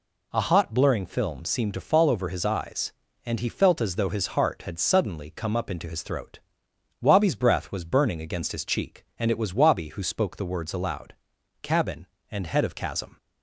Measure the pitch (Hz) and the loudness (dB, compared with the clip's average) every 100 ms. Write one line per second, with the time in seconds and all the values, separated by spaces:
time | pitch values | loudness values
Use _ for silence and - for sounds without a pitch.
0 | _ _ _ 113 101 180 - 113 139 113 | _ _ _ -2 4 4 4 2 4 2
1 | 92 - 95 71 85 - 110 95 - 156 | -2 -2 -2 -4 -6 -2 -2 -2 0 4
2 | 165 110 87 87 104 101 - - - _ | 4 2 -2 -2 0 -2 -4 -8 -8 _
3 | _ _ - 117 120 - 190 175 104 92 | _ _ -4 -2 -2 4 4 4 0 0
4 | 98 101 - - 107 - - 85 - 185 | 0 0 -2 0 0 -2 -10 -4 2 2
5 | 135 78 76 - 110 113 110 90 85 85 | 2 -6 -10 -6 -2 -2 -2 -6 -6 -8
6 | - 76 64 - _ _ _ _ _ _ | -6 -6 -6 -20 _ _ _ _ _ _
7 | 123 185 208 117 123 82 - 98 85 131 | 4 6 4 2 2 2 0 -8 0 2
8 | 135 80 80 87 - 80 - - 80 - | 2 -2 -4 -4 -4 -6 -4 -4 -6 -12
9 | _ _ 117 113 104 92 156 104 76 - | _ _ -2 0 -2 4 4 4 -4 -6
10 | 98 - 101 - 92 90 80 92 92 71 | -6 -2 -4 -2 -4 -4 -4 -4 -4 -6
11 | - - _ _ _ _ - 165 110 76 | -12 -20 _ _ _ _ -2 0 0 -6
12 | 80 _ _ 104 87 147 104 - 78 67 | -14 _ _ -6 -2 0 0 -4 -6 -6
13 | - - _ _ | -10 -18 _ _